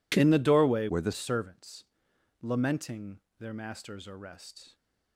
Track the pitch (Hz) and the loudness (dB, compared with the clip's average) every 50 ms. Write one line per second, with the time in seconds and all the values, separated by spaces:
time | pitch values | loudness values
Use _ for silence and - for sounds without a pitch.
0 | _ _ - 180 143 151 156 151 127 147 147 151 156 139 120 110 110 107 87 85 | _ _ 2 4 6 6 6 4 6 6 6 6 6 4 4 0 0 0 -2 0
1 | 80 104 95 - - - 123 117 101 92 90 _ - - - - _ _ _ _ | 0 -2 -4 -4 -6 -4 -4 -4 -4 -6 -16 _ -20 -20 -20 -20 _ _ _ _
2 | _ _ _ _ _ _ _ _ - 117 123 123 127 135 151 147 - - 117 107 | _ _ _ _ _ _ _ _ -6 -4 -2 -2 0 -2 -2 -4 -6 -10 -12 -12
3 | 104 101 98 92 _ _ _ _ 110 113 110 107 110 110 110 - - - 104 95 | -12 -14 -14 -16 _ _ _ _ -14 -12 -10 -10 -10 -12 -12 -14 -14 -14 -14 -14
4 | 87 101 95 95 98 95 87 90 - - - - - - _ _ _ _ _ _ | -14 -16 -16 -16 -16 -16 -18 -18 -20 -20 -20 -20 -20 -20 _ _ _ _ _ _
5 | _ _ _ | _ _ _